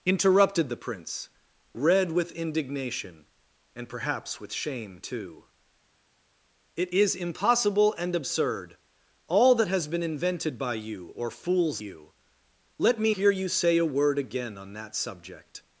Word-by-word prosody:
interrupted 190 -3 +5
the 120 - -5
prince, 95 -9 -7 0.4
red 175 +7 +3
with 175 0 0
indignation, 135 - -5 0.5
and - - -9
perhaps - - -4
with - - -13
shame, 110 -11 -5
too. - - -9 1.3
"It 180 +1 -2
is 200 +1 +4
impossible 205 +4 +3
and 175 0 -3
absurd! 155 -6 -2 0.5
All 245 +9 +7
that 225 -4 +2
has 185 -5 0
been 170 +2 -2
invented 165 0 -2
by 125 -4 -2
you, 110 -5 -8
or 120 -1 -4
fools 170 +3 0
you! 85 -7 -13 0.6
Let 240 -2 +3
me 220 0 +3
hear 200 -1 +4
you 190 -1 -2
say 170 -2 +3
a 170 - +4
word 145 -1 +2
again 120 -5 -4
on 95 0 -14
that 110 +1 -9
subject!" 90 0 -7
165 Hz, 140 wpm, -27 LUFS, 120-185 Hz, 1.3 s, All